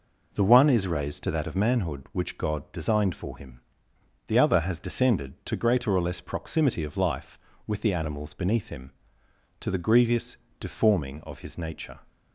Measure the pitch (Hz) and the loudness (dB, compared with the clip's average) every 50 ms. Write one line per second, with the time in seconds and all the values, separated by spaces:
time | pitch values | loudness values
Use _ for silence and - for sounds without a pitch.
0 | _ _ _ _ _ _ _ - 98 98 120 127 143 151 131 110 95 92 85 76 | _ _ _ _ _ _ _ 0 4 6 8 8 8 6 4 2 2 0 0 0
1 | 71 73 71 - - 95 80 80 76 78 71 92 104 117 127 120 92 82 71 67 | 0 -2 -4 -2 -2 -2 -2 0 -2 0 0 0 2 2 2 0 0 -2 -4 -6
2 | 67 - - 92 87 - - - - 78 78 76 71 _ - 85 80 - 110 107 | -10 -6 -4 -4 -4 -4 -4 -4 -2 -2 -2 -2 -4 _ -8 -4 0 0 2 2
3 | 104 95 82 - - 71 65 - 71 65 60 60 _ _ _ _ _ _ _ _ | 2 0 -2 -2 -8 -10 -10 -10 -14 -14 -16 -18 _ _ _ _ _ _ _ _
4 | _ _ _ _ _ - 107 117 143 147 107 85 82 95 90 82 - 87 - - | _ _ _ _ _ 0 2 2 4 4 4 2 2 0 -4 -4 -4 -2 0 2
5 | 127 131 110 76 69 67 67 _ _ - 110 92 - 117 123 123 - 110 98 92 | 4 4 2 2 -2 -8 -12 _ _ -6 -6 0 2 2 2 2 2 2 2 2
6 | 85 87 90 - - - - 82 - - - 160 156 135 - - 78 73 - 95 | 2 0 -2 -4 -6 -6 -6 -6 -4 -2 0 2 2 2 0 -2 -6 -4 -2 0
7 | 92 85 67 67 - - - - _ - - - - - 104 - - 107 92 85 | 0 0 -2 -4 -8 -16 -20 -20 _ -20 -20 -16 -6 -6 -6 -2 0 0 0 0
8 | 80 78 76 71 76 76 - - 92 92 113 117 - - 80 65 67 67 _ _ | -2 -2 -4 -6 -8 -10 -6 -2 0 0 0 0 -2 -6 -12 -12 -12 -14 _ _
9 | _ _ _ _ _ _ _ _ _ _ _ _ - 98 92 90 85 110 113 123 | _ _ _ _ _ _ _ _ _ _ _ _ -4 -4 -2 -2 2 4 4 4
10 | 123 113 120 117 - - - _ _ _ _ _ 107 92 - - 120 110 104 87 | 6 4 0 -2 -2 -6 -10 _ _ _ _ _ -10 -10 -2 2 4 4 4 4
11 | 71 67 67 76 - 78 73 - - 73 - - 85 82 80 - - - 64 - | 0 -4 -8 -10 -10 -12 -12 -10 -10 -10 -6 -6 -6 -6 -6 -8 -10 -12 -14 -18
12 | - _ _ _ _ _ | -20 _ _ _ _ _